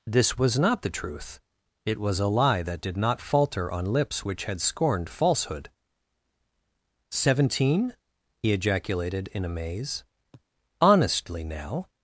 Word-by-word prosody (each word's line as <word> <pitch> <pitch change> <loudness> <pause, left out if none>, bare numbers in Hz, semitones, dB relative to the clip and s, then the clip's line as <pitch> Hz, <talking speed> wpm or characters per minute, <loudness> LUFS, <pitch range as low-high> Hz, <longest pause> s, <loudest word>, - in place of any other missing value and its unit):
This 115 +1 +3
was 130 -2 +3
not - - +3
the - - -3
truth. - - -9 0.5
It 110 0 -2
was 100 -2 -1
a 100 - +1
lie 115 -2 +3
that 85 -1 -7
did 95 +1 -6
not 115 +4 0
falter 145 -11 +1
on 90 0 -4
lips 135 +9 -1
which 100 0 -5
had 95 -5 -5
scorned 95 - +1
falsehood. - - 0 1.4
"Seventeen!" 145 - +2 0.5
he 110 -3 +2
ejaculated 95 -1 -2
in 95 -3 -5
amaze. 85 - -6 0.8
"Honestly, 85 -2 +5
now?" 80 - -7
100 Hz, 130 wpm, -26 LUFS, 90-130 Hz, 1.4 s, Honestly